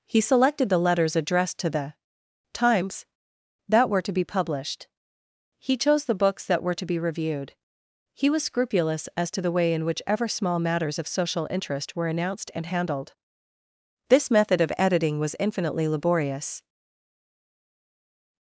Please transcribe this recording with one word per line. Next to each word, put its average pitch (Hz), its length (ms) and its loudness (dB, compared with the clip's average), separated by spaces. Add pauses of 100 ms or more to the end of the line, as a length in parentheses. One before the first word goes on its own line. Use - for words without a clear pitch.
He 226 160 2
selected 254 480 2
the 185 80 4
letters 170 380 2
addressed 180 440 0
to 175 100 -2
the" 151 240 -4 (600)
Times" 208 520 0 (640)
that 226 200 4
were 196 120 2
to 196 100 -4
be 180 120 0
published: 160 640 -4 (720)
he 262 180 0
chose 294 280 2
the 220 100 0
books 196 300 0
that - 180 0
were 175 100 0
to 175 140 -6
be 170 100 -2
reviewed: 156 560 -4 (600)
he 277 160 0
was 302 160 0
scrupulous 165 720 0
as 170 140 -2
to - 100 -6
the 175 100 0
way 170 220 2
in 160 120 -2
which 165 220 -2
ever 214 220 -2
small 175 320 -2
matters 170 380 -2
of 156 80 -6
social 170 440 -4
interest - 460 -6
were 170 100 -2
announced 170 480 -4
and 165 120 -6
handled. 170 460 -4 (920)
This 285 240 4
method 208 300 4
of 160 160 2
editing 160 420 2
was 151 180 -2
infinitely 165 520 -2
laborious. 151 720 -2 (1800)